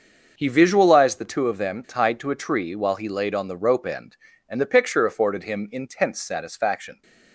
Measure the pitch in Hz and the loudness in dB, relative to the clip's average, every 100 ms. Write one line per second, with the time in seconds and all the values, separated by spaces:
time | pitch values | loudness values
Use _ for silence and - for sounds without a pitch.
0 | _ _ _ _ 143 127 175 202 185 156 | _ _ _ _ -2 4 4 6 8 8
1 | 135 - 110 - 123 101 98 98 127 123 | 6 0 -6 -2 -2 -2 -4 -6 -8 -2
2 | 117 117 139 143 - 131 85 101 101 98 | 0 0 -6 -6 -4 -4 -4 -4 -2 -2
3 | 107 98 104 98 95 90 110 127 95 65 | -4 -4 -2 -2 -6 -2 0 0 -2 -8
4 | 60 _ _ _ _ 117 139 247 240 151 | -12 _ _ _ _ -6 2 2 2 0
5 | 110 - 107 101 90 104 104 127 135 - | 0 0 -2 -2 -6 -8 -8 -10 -12 -4
6 | 156 - - 87 82 - 107 95 - - | -4 -4 -8 -8 -8 -6 -4 -4 -10 -20
7 | _ _ _ | _ _ _